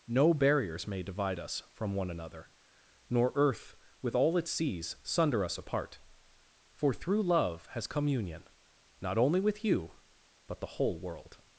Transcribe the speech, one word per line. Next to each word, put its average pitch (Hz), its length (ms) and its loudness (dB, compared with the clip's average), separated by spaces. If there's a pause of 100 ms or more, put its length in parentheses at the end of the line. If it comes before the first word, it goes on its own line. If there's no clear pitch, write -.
No 139 260 4
barriers 135 540 2
may 98 160 -4
divide 95 360 -2
us - 220 -8 (100)
from 101 240 -4
one 95 140 -2
another, 82 420 -10 (580)
nor 123 260 4
earth 143 400 0 (260)
with 123 140 -2
all 147 220 4
its 170 140 -2
seas 92 540 -2
sunder 135 400 2
us - 140 -4
apart, - 420 -6 (720)
for 139 220 0
through 208 280 0
love 139 460 0
has - 200 -6
come 147 200 0
union, 98 400 -2 (540)
not 98 160 0
only 147 220 4
with 202 240 0
you 120 280 0 (560)
but - 140 -8
the 95 40 -4
whole 95 340 -2
world. 82 440 -10 (160)